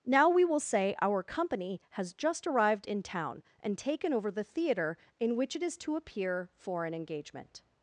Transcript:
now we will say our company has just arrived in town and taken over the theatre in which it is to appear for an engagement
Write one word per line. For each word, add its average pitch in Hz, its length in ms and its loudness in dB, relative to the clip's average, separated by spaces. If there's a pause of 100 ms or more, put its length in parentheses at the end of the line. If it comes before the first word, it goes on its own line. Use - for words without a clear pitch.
now 269 240 6
we 359 140 6
will 320 160 4
say 202 400 0
our 196 220 2
company 196 580 -4 (120)
has 180 220 -6
just - 340 -2
arrived 214 400 2
in 208 160 -2
town 156 400 -6 (180)
and 202 160 -2
taken 311 340 -2
over 214 200 0
the 208 120 -4
theatre 190 540 -2 (220)
in 233 160 2
which 262 200 -2
it 311 100 -4
is 349 160 -4
to 302 180 -4
appear 185 580 -4
for 175 300 -4
an 165 100 -4
engagement 156 680 -10 (200)